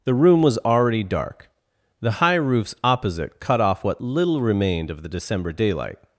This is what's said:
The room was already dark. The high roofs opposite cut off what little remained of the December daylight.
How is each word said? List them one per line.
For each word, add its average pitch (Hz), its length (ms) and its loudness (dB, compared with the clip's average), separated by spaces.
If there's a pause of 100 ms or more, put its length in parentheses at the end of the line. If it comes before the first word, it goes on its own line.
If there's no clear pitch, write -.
The 127 120 0
room 165 260 6
was 135 180 4
already 117 440 2
dark. 90 480 -6 (480)
The 113 140 -2
high 175 260 2
roofs 127 340 0 (100)
opposite 104 560 -2
cut 120 220 0
off 98 220 0
what 98 180 -4
little 156 400 -2
remained 98 500 0
of 76 120 -10
the 82 80 -12
December 87 420 -6
daylight. 80 480 -4 (180)